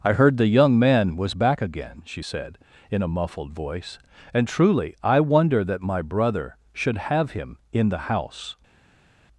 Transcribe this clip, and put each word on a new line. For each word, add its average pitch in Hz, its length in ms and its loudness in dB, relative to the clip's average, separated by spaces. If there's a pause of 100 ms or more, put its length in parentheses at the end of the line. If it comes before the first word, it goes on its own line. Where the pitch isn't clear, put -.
"I 104 100 2
heard 135 240 6
the 117 100 4
young 123 320 6
man 117 360 4
was 95 200 -4
back 120 280 0
again," 76 460 -8
she - 160 -14
said, 82 400 -10 (320)
in 101 100 -2
a 92 60 -2
muffled 82 460 -4
voice, 80 440 -10 (360)
"and 123 120 2
truly, 151 600 0
I 127 160 4
wonder 151 420 4
that 92 180 -2
my 92 200 -2
brother 92 560 -4 (160)
should - 240 -2
have 147 340 -2
him 67 280 -10 (120)
in 110 200 2
the - 200 -6
house!" - 460 -6 (800)